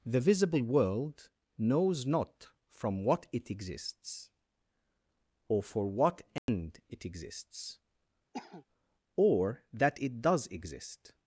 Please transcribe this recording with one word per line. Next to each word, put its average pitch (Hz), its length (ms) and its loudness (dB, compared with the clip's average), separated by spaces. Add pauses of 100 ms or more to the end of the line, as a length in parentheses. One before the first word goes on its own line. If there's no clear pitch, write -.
The 117 140 2
visible 165 440 4
world 120 640 0 (300)
knows 139 480 2
not - 400 -2 (200)
from 98 380 -4
what 147 260 0
it 117 200 -6
exists, - 800 -10 (1160)
or 104 140 2
for 101 240 -4
what 131 380 0 (120)
end 85 440 -4 (100)
it - 160 -14
exists, - 720 -12 (1400)
or 123 480 4 (100)
that 135 280 2
it 123 200 -4
does 156 260 2
exist. - 680 -14 (140)